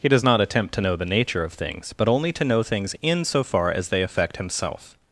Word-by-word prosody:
He 145 - +3
does 135 -2 +5
not 120 -4 +6
attempt 100 -1 0
to - - -1
know 95 -2 +1
the 90 - -5
nature 95 -3 +1
of 80 +1 -8
things, - - -7
but 110 - +2
only 140 +9 +3
to 160 - -1
know 115 -4 +2
things 105 -4 -3
in 170 +2 +1
so 140 -4 +1
far 90 -9 0
as 95 - -3
they 95 -1 +1
affect - - -2
himself. - - -6
115 Hz, 260 wpm, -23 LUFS, 95-135 Hz, -, not